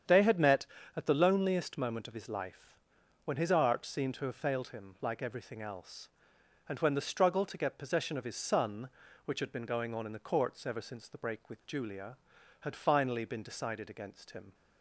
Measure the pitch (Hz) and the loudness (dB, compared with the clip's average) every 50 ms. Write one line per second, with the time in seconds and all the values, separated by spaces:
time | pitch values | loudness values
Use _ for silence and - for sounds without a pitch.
0 | _ - 180 196 202 202 185 175 156 143 139 135 - _ - - - - _ 160 | _ 8 8 8 8 6 4 6 8 6 6 6 2 _ -16 -20 -20 -10 _ -6
1 | - - 147 143 170 185 196 196 190 190 185 180 170 - - - 135 120 113 113 | 0 2 4 6 6 6 6 4 2 2 0 0 -2 -4 -4 -4 -4 -2 -4 -6
2 | 110 - 107 113 101 - 107 98 92 92 - - - - - _ _ _ _ _ | -8 -8 -12 -10 -8 -6 -6 -6 -6 -6 -10 -16 -20 -20 -20 _ _ _ _ _
3 | _ _ _ _ _ - 139 131 170 165 185 165 139 120 123 - - - - - | _ _ _ _ _ -4 -2 -2 2 2 4 4 6 4 2 2 -2 -8 -4 -2
4 | 139 131 123 - 147 131 120 - - 143 135 131 123 - - 110 98 95 95 _ | -2 -2 -4 -4 -6 -6 -6 -2 -2 -2 -2 -2 -4 -8 -12 -14 -14 -14 -12 _
5 | - 120 113 - 135 120 107 117 - - 120 110 107 107 98 90 - - - - | -4 -4 -4 -4 -6 -8 -8 -10 -12 -12 -12 -10 -8 -8 -8 -10 -12 -16 -18 -18
6 | - _ _ _ _ _ _ _ _ _ _ _ _ - 147 127 160 151 143 139 | -18 _ _ _ _ _ _ _ _ _ _ _ _ -8 -4 2 2 2 2 2
7 | - - - - 190 180 165 190 202 - - - 156 135 - - 147 131 - 165 | -2 -4 2 4 4 6 6 2 -2 -2 -4 -4 -4 -4 -4 -6 -6 -2 -2 0
8 | - - 156 135 117 123 104 - - - 214 170 123 107 104 104 123 131 _ - | 0 -2 -6 -4 -4 -6 -8 -6 -2 2 2 4 4 2 -2 -8 -10 -12 _ -20
9 | - - - - _ - 139 - 143 127 - 123 117 113 120 117 117 117 113 113 | -20 -20 -20 -12 _ -6 -4 -4 -4 -4 -6 -8 -4 -2 -2 -2 -2 -4 -4 -6
10 | 110 107 110 107 _ - 175 156 127 - - - - 135 113 113 - - 131 117 | -6 -6 -8 -10 _ 0 2 2 2 2 -2 -6 -6 -6 -6 -6 -8 -8 -14 -14
11 | - - - - - 117 110 - _ - 113 _ _ - - 143 123 107 98 95 | -14 -16 -12 -6 -6 -6 -6 -6 _ -14 -14 _ _ -6 -6 -4 -4 -4 -8 -10
12 | 98 107 131 _ _ _ _ - - - _ _ - 147 131 - - 160 147 143 | -10 -12 -14 _ _ _ _ -20 -20 -20 _ _ -10 -8 -8 0 2 4 6 6
13 | 135 127 120 117 113 - 123 113 101 - - - 139 117 110 104 104 98 101 - | 4 2 0 -2 -4 -4 -6 -8 -8 -10 -8 -6 -6 -6 -4 -6 -8 -12 -10 -12
14 | 104 98 - - - - - 107 95 98 _ _ _ _ _ _ | -12 -12 -12 -18 -20 -16 -16 -16 -16 -16 _ _ _ _ _ _